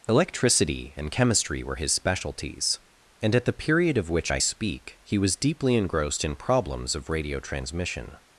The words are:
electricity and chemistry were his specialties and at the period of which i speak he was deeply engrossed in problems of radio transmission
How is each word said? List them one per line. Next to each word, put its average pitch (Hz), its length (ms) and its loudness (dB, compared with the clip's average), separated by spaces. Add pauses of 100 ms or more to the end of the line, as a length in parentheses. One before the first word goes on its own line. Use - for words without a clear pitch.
electricity 98 880 2
and 76 140 -6
chemistry 107 520 2
were 65 120 -4
his 67 180 -2
specialties - 880 -2 (420)
and 110 140 2
at 123 100 2
the 120 60 2
period 160 460 2
of 82 120 -2
which 82 220 0
i 67 100 0
speak - 680 -4
he 104 160 0
was 98 180 2
deeply 135 400 2
engrossed 80 480 0
in 76 100 -2
problems 67 600 -2
of 71 140 -6
radio 73 300 -2
transmission 71 760 -6 (220)